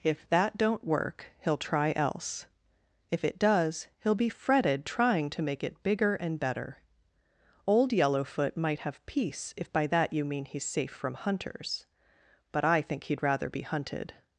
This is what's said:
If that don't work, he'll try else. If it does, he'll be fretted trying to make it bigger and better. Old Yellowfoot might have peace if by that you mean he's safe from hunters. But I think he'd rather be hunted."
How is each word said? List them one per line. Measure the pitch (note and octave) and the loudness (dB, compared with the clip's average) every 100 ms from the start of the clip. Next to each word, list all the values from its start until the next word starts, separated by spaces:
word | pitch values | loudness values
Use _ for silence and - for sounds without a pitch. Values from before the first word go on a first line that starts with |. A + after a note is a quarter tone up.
If | D#3+ D3+ - | 0 -2 0
that | E3+ G#3 - | 2 2 0
don't | A3 A3+ | 0 0
work, | - D#3 - - - _ | 0 0 0 -8 -20 _
he'll | - D3 | -2 -2
try | - D3+ D3+ | 0 0 2
else. | - D3 - - - - _ _ _ _ _ _ | 2 0 -2 -8 -10 -14 _ _ _ _ _ _
If | E3+ | -2
it | D3+ - | -2 2
does, | G#3 G3+ D#3+ D#3+ - _ | 4 4 2 -2 -14 _
he'll | G#3+ | 0
be | G#3 A#3 | 2 0
fretted | - - C4+ E3+ C#3 | 0 2 4 4 2
trying | - - B3 F#3 D3 | -2 0 2 4 0
to | - | -2
make | D3+ C#3+ | -2 -2
it | C#3+ - | -6 -4
bigger | F#3+ G#3 G#3 | -2 2 2
and | G3+ E3+ D#3+ | 0 -2 -2
better. | C3 B2 A#2+ C3+ _ _ _ _ _ _ _ _ - | -2 -2 -8 -12 _ _ _ _ _ _ _ _ 2
Old | G#3+ C4 | 4 4
Yellowfoot | G#3+ C#3 C#3 C3+ - C#3+ - | 4 4 2 -2 -2 -2 0
might | D#3+ D3 | -2 -2
have | D3+ - - | -4 -8 -6
peace | C#4+ F#3 - - - | -2 -2 -6 -12 -10
if | E3+ | -4
by | D#3+ D3 | -2 2
that | E3+ D3+ | 2 2
you | D3+ | 0
mean | C#3+ C#3+ C3+ | -2 -4 -6
he's | C#3+ - | -8 -4
safe | - - | -4 -4
from | - C3 B2+ | -6 -8 -4
hunters. | G3+ G3 - - - - _ _ _ _ _ _ _ | -4 -2 -4 -10 -10 -10 _ _ _ _ _ _ _
But | D3+ | 0
I | D3+ E3 | 2 2
think | - C#3 - | 0 -8 -4
he'd | C#3+ | -2
rather | C#3+ C3+ C#3+ | 0 0 -2
be | C3+ | -6
hunted." | - D3+ C#3 - - - _ | -4 -4 -4 -8 -8 -12 _